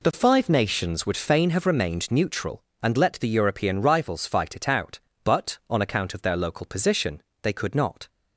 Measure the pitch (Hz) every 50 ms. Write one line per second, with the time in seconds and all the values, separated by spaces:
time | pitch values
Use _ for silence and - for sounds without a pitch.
0 | - 170 - - - 247 262 262 254 - 165 131 110 98 - - 92 87 85 80
1 | - 101 98 - - - 151 156 170 175 165 185 - 185 170 127 95 85 85 87
2 | - - 113 139 190 - - - - 80 58 - _ _ _ _ - 113 117 127
3 | 170 175 - - - 117 110 110 104 101 95 - - 98 95 98 104 139 160 165
4 | - - 85 76 - - - 95 82 - - - - 139 139 113 - - - -
5 | _ _ _ _ _ 104 117 180 - - - - _ _ 113 110 101 - - 107
6 | 95 92 - - - 92 85 90 87 85 - - 87 _ - 95 - 202 214 -
7 | - 85 73 - _ _ _ _ - 107 101 - - 98 98 143 139 95 - _
8 | - _ _ _ _ _ _